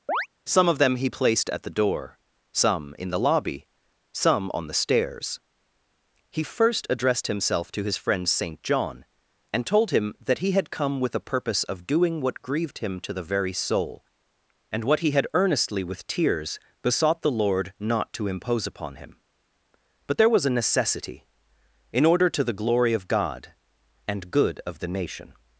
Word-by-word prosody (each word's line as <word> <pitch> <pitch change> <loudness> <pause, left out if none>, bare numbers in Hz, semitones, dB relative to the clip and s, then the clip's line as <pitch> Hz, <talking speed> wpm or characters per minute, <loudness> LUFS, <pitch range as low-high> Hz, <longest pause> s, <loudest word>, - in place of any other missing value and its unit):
Some 185 -2 +5
of 165 - +2
them 130 - +5
he 130 +1 -1
placed 115 -2 +2
at - - -4
the - - -9
door, 105 -1 -1 0.3
some 70 0 +2
in 90 - -6
the 90 0 -1
lobby, 70 +3 0 0.5
some 95 - +2
on 80 - -4
the 75 - +1
stairs. - - 0 0.9
He 155 - -2
first 225 +8 +1
addressed 125 0 +1
himself 95 -4 0
to 100 - -3
his 100 -2 -1
friend 90 -2 0
Saint 85 -4 0
John, - - -1 0.5
and 120 +3 -1
told 215 +3 +3
him 105 -1 +1
that 130 - +1
he 190 +1 0
had 195 0 +1
come 140 -3 -2
with 125 -2 -1
a - - -4
purpose - - 0
of 90 -2 -8
doing 165 - +1
what 130 -1 -2
grieved 150 +3 -3
him 95 -5 -5
to 100 - -6
the 95 -4 -7
very 100 +1 -1
soul, 90 - -2 0.6
and 110 +1 -3
what 150 +5 +3
he 160 -3 +2
had 140 -1 +2
earnestly 155 - +2
with 95 +1 -8
tears 75 0 -1 0.2
besought 155 +7 +3
the 150 - +2
Lord 95 -4 0
not 110 +1 -1
to 105 -3 -3
impose 110 +4 -2
upon - - -10
him: - - -18 0.9
but 140 - -1
there 220 +1 +7
was 220 - +4
a 125 -3 +2
necessity, 115 - 0 0.7
in 130 +6 +4
order 175 +2 +5
to 140 - 0
the 115 -4 -4
glory 120 +1 +3
of 95 -5 -3
God - - -1 0.6
and 100 -3 -5
good - - +2
of - - -8
the 90 +1 -6
nation. 95 -3 -6
115 Hz, 180 wpm, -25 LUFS, 95-145 Hz, 0.9 s, there